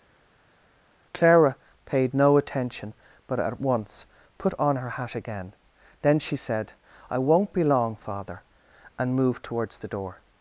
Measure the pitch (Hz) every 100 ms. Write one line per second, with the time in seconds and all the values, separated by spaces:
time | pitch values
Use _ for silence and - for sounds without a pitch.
0 | _ _ _ _ _ _ _ _ _ _
1 | _ - 170 170 147 - _ _ - 135
2 | 131 135 143 143 143 139 123 - 107 -
3 | _ _ - 120 90 120 135 120 104 -
4 | - _ _ _ 190 - 147 135 127 -
5 | 123 117 - 104 92 _ _ _ _ _
6 | 147 151 - 143 - 110 104 - _ -
7 | - 127 131 165 202 185 151 135 117 107
8 | - 101 95 90 _ _ _ - - -
9 | 127 131 131 120 - 117 110 - 101 104
10 | 95 - _ _